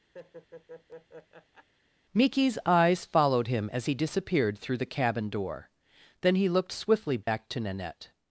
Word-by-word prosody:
Miki's 265 +1 +3
eyes 170 +1 +4
followed 135 -7 +3
him 110 -4 -2
as 125 -2 -5
he 145 - 0
disappeared 155 - -1
through 125 +4 -4
the 130 - -3
cabin 115 -5 -2
door. 100 -3 -7 0.5
Then 180 +1 +4
he 195 0 +3
looked 185 0 0
swiftly 215 - 0
back 110 +1 -5
to - - -5
Nanette. 95 -4 -8
135 Hz, 130 wpm, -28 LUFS, 110-180 Hz, 0.5 s, eyes